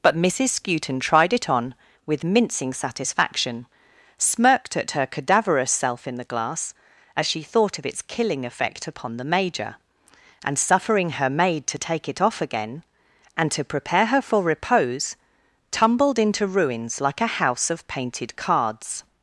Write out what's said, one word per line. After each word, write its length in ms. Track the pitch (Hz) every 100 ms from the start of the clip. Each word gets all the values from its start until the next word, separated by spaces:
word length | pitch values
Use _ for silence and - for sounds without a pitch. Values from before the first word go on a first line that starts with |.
But 140 | 175
Missus 360 | 160 180 - 262
Skewton 480 | - - 160 - 131
tried 340 | - 156 170
it 160 | 240 -
on 260 | 127 123 - _ _
with 200 | - 151
mincing 500 | 165 214 226 - 131
satisfaction; 920 | - 135 - 135 - 127 - 131 117 120 _ _ _ _ _
smirked 600 | - - 247 269 - -
at 160 | -
her 140 | 151 135
cadaverous 680 | - 135 202 208 147 131
self 340 | - 131 120 139
in 80 |
the 140 | 123 123
glass, 440 | 120 117 160 - _ _ _ _ -
as 100 | 156
she 160 | 160
thought 360 | 147 233 208 -
of 80 | 135
its 160 | -
killing 420 | - - 226 139
effect 420 | 123 - 127 - -
upon 300 | - 123 117
the 80 |
Major; 500 | 135 175 185 - 104 - _ _ _ - _ _
and 120 | - 139
suffering 540 | - 185 - 214 175
her 180 | 127 135
maid 380 | 143 185 156 -
to 120 | 143
take 280 | - 165 -
it 140 | 135
off 200 | 202 -
again, 440 | 160 110 107 143 _ _ _ _ _ -
and 140 | 160
to 140 | -
prepare 420 | 139 143 - 180 220
her 140 | 269
for 200 | - 214
repose, 760 | 170 151 - 240 127 131 - - _ _ _ _ _
tumbled 460 | - 226 240 285 233
into 280 | 214 202 202
ruins 540 | 190 151 117 117 -
like 200 | 139 -
a 140 | 226
house 340 | - 147 123 -
of 160 | 165 -
painted 480 | 143 123 - 120 -
cards. 680 | - 160 113 113 - - _ _